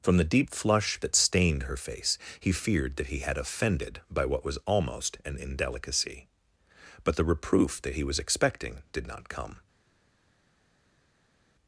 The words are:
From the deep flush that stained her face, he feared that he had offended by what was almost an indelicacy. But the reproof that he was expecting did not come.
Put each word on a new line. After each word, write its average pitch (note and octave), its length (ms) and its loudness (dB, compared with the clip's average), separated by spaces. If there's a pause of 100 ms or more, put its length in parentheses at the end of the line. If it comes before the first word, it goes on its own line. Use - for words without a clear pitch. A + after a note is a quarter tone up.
From F2+ 160 6
the D#2+ 160 4
deep C3 160 4
flush - 520 2
that - 140 -2
stained E2 480 4
her C2 140 -4
face, - 400 -4 (220)
he G2 120 2
feared E2 440 0
that D2 120 -4
he C#2+ 120 -4
had C#2 180 -2
offended D2 720 -2
by D2+ 160 0
what C2+ 180 -2
was C#2+ 220 -4
almost F#2 600 0
an C#2 120 -6
indelicacy. - 880 -4 (760)
But D#2+ 140 2
the D#2+ 80 2
reproof E2 580 4
that C2 100 -4
he D2+ 100 -2
was C#2 140 -2
expecting - 640 -2 (120)
did B1 120 -4
not - 240 -14
come. G1+ 320 -8 (2000)